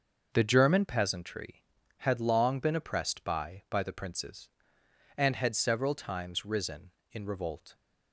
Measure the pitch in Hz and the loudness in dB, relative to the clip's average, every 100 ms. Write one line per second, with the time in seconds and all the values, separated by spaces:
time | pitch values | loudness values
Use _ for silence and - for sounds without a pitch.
0 | _ _ _ 117 107 127 139 190 196 123 | _ _ _ 2 6 6 8 4 2 0
1 | 98 90 85 - - - _ _ _ _ | 0 -2 -8 -12 -12 -16 _ _ _ _
2 | 135 120 117 113 123 135 151 156 - 92 | 0 2 4 4 4 2 0 -2 -2 -4
3 | 82 - - 82 78 95 _ 104 95 - | -2 -4 -2 -4 -4 -12 _ -2 -2 -6
4 | 95 87 - - - _ _ _ _ _ | -8 -8 -10 -14 -20 _ _ _ _ _
5 | _ - 139 107 123 110 - 117 135 147 | _ -2 0 2 -2 0 0 0 0 -2
6 | - 90 90 87 101 107 90 76 90 _ | -4 -6 -4 -8 -2 -2 -2 -8 -14 _
7 | _ 113 101 95 85 78 - - _ _ | _ -8 -6 -4 -4 -6 -14 -20 _ _
8 | _ | _